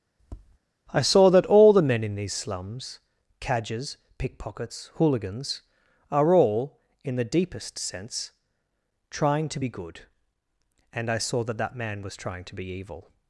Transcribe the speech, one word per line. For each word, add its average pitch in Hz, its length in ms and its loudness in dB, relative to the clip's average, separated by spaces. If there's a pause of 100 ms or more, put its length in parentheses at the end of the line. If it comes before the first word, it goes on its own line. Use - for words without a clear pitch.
(920)
I 143 100 0
saw 190 280 6
that 180 160 6
all 214 280 8
the 196 80 6
men 120 220 2
in 104 120 -6
these 101 180 -6
slums, 101 680 -10 (400)
cadgers, 117 580 -4 (200)
pickpockets, - 760 -10
hooligans, 123 680 -2 (480)
are 151 240 2
all, 131 460 2 (240)
in 127 120 -6
the 123 100 -2
deepest 156 520 -4
sense, - 540 -12 (760)
trying 147 400 -2
to 143 100 -8
be 131 120 -4
good. - 320 -12 (920)
And 117 160 -4
I 113 80 0
saw 117 260 -2
that 110 140 -6
that 110 180 -6
man 107 260 -8
was 98 140 -12
trying 90 300 -10
to - 100 -16
be 95 100 -10
evil." 92 460 -12 (180)